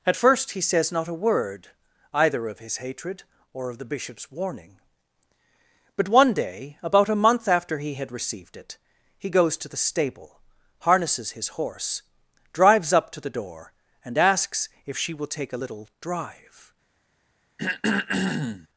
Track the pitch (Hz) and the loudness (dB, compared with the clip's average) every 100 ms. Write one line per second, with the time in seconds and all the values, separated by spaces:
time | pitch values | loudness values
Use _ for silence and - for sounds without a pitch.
0 | - 180 247 262 - 196 170 170 160 170 | 0 4 4 4 -2 -6 0 0 0 -2
1 | 165 165 220 175 104 98 - _ _ _ | -4 -4 0 0 -2 -8 -16 _ _ _
2 | _ 143 160 131 113 101 113 - 127 131 | _ 0 2 2 -6 -8 -10 -8 -8 -8
3 | 175 185 - _ _ 131 127 120 120 139 | -10 -10 -16 _ _ -8 -8 -8 -8 -8
4 | - 113 - 143 190 123 87 98 _ _ | -8 -12 -14 -6 -6 -8 -16 _ _ _
5 | _ _ _ _ _ _ _ _ _ - | _ _ _ _ _ _ _ _ _ -4
6 | 190 233 269 165 104 95 139 - 170 196 | 6 6 6 4 -2 -6 -14 -8 4 4
7 | 202 214 214 240 208 175 - 147 147 135 | 4 4 4 4 2 2 2 -4 -4 -6
8 | 135 120 - 101 87 95 - - _ _ | -6 -6 -8 -8 -12 -18 -18 -20 _ _
9 | _ _ 196 180 170 - 147 131 - - | _ _ 0 4 4 0 -8 -4 -2 0
10 | 139 - 80 _ _ _ _ _ 170 185 | -2 -4 -20 _ _ _ _ _ 4 4
11 | 165 - 107 117 - - 135 - - - | 4 -4 -6 -10 -10 -6 -6 -6 -10 -10
12 | _ _ _ _ _ - 185 220 156 175 | _ _ _ _ _ 6 8 8 4 2
13 | - - 135 117 95 82 - _ _ _ | 2 -10 -6 -6 -8 -14 -20 _ _ _
14 | 127 120 185 185 - - - _ - 135 | -4 2 4 2 -2 -6 -10 _ -12 -6
15 | - 156 147 - 139 123 127 107 107 _ | -6 -6 -8 -6 -6 -6 -8 -10 -14 _
16 | 165 175 123 - - - - _ _ _ | -8 -6 -8 -14 -20 -20 -20 _ _ _
17 | _ _ _ _ _ - - - 214 202 | _ _ _ _ _ -8 -6 -2 0 0
18 | - 185 190 160 127 98 82 | -2 -2 -2 -2 -4 -8 -14